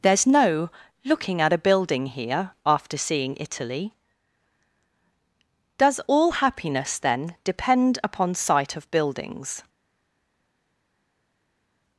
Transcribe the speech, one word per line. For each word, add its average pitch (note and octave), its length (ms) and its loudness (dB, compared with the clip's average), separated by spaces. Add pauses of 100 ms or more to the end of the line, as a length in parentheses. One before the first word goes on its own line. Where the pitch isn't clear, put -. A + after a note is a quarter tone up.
There's G3 240 4
no G3 440 4 (360)
looking F#3+ 360 -2
at D#3 120 4
a E3+ 40 2
building E3+ 500 2
here C3+ 460 -6 (120)
after D3 320 0
seeing C3+ 400 -4
Italy." D3+ 560 -8 (1800)
"Does C4+ 280 4
all D#4 280 4
happiness, D3+ 680 -2
then, C#3 440 -2
depend B3+ 600 0
upon F3+ 320 -2
sight C#3+ 420 0
of - 140 -14
buildings?" - 720 -4 (2250)